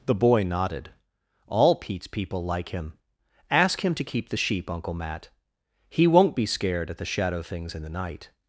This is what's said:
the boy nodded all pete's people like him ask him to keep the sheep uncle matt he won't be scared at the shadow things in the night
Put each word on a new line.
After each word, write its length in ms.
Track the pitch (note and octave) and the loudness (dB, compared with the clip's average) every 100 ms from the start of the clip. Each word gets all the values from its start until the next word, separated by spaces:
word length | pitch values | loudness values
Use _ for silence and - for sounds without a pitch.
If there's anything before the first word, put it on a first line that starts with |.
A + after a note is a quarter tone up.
the 100 | - | -2
boy 280 | G2+ A#2+ A#2 | 4 6 4
nodded 480 | F#2 F2 F#2+ C#2+ - _ _ _ _ _ _ | 2 0 -2 -4 -10 _ _ _ _ _ _
all 280 | G#2+ D3 | 4 4
pete's 320 | F3 - F2+ - | 4 -4 -8 -6
people 360 | - F#2+ F#2 | -6 -4 -4
like 260 | F2 F2 F2 | -4 -4 -4
him 280 | F2+ D#2 - _ _ _ _ _ | -8 -8 -12 _ _ _ _ _
ask 340 | D3 F#3 - | 2 2 0
him 80 | F#3 | -2
to 80 | D#3+ | -2
keep 260 | C#3+ A#2+ - | -2 -4 -4
the 80 | A2+ | -4
sheep 340 | - F#2+ E2+ | -2 -2 -4
uncle 240 | E2+ F2+ | -8 -6
matt 360 | E2+ D#2+ D#2 - _ _ _ _ _ _ | -6 -6 -8 -12 _ _ _ _ _ _
he 200 | - E3+ | 2 6
won't 280 | E3 G3 - | 8 6 2
be 100 | G#2+ | -2
scared 440 | - F#2+ F2 E2+ | -2 -2 -2 -4
at 80 | F2 | -8
the 80 | - | -6
shadow 360 | - F#2 F2 | -2 -2 -2
things 320 | E2 F2 E2+ | -6 -8 -8
in 80 | E2 | -8
the 80 | D#2 | -8
night 400 | F2 F2+ D2 - _ | -6 -8 -10 -16 _